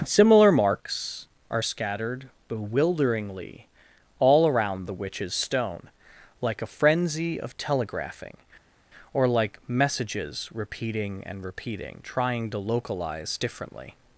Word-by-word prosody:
Similar 210 +2 +9
marks 100 - 0 0.2
are 115 - 0
scattered 115 +4 -3 0.2
bewilderingly 115 - -1 0.5
all 145 +5 +7
around 100 - 0
the 100 - -7
Witch's 95 0 -7
Stone - - -2 0.5
like - - -3
a - - -5
frenzy 165 +1 +2
of 120 +1 -10
telegraphing, 135 -7 -4 0.8
or 130 -2 +3
like 115 -4 +1
messages 125 -2 -1
repeating 105 -2 -5
and 95 +1 -10
repeating, 95 0 -9
trying 125 -3 -2
to 105 - -5
localize 115 +4 -4
differently. - - -8
115 Hz, 105 wpm, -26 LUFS, 105-140 Hz, 0.8 s, Similar